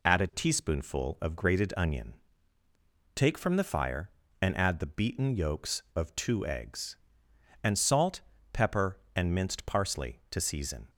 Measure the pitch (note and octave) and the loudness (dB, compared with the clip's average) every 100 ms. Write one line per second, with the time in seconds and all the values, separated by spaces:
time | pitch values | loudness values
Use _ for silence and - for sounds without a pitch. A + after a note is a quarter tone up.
0 | F2+ F2+ F#2+ - E3 D3+ - C#2+ - C2+ | 4 4 2 0 0 0 0 -2 -2 -4
1 | C2 - E2 E2 F#2+ F#2 G2+ - E2+ C2+ | -4 -4 -6 0 2 2 0 0 -2 -2
2 | A1 - _ _ _ _ _ _ _ _ | -8 -16 _ _ _ _ _ _ _ _
3 | _ - C3+ D#3 F3+ F#3 F#3+ D#2 C2 C2 | _ 2 2 2 -2 0 0 -2 -2 -4
4 | F#2 _ _ _ F#2+ - F#2 F2 C#2+ - | -8 _ _ _ 0 4 2 2 -4 -2
5 | G#2+ - C3+ A2+ D#2 D2+ - - _ - | -2 0 0 2 0 -2 -4 -8 _ -4
6 | D#2+ - - A2 D#2+ C2 A1 - - - | -4 -4 0 0 0 -4 -8 -10 -12 -12
7 | _ _ _ _ _ - A2 G2+ - C#3 | _ _ _ _ _ -2 0 2 4 4
8 | F3+ - - - _ - A2 G#2 F#2+ - | 2 -2 -18 -20 _ 0 2 4 0 -2
9 | _ - F2 F2+ F#2+ - - G2+ G2 - | _ 0 2 2 0 -4 -2 0 0 -4
10 | B1+ - _ - - D2+ C#2 C2 G#1+ | -6 -10 _ -4 -4 -4 -6 -8 -14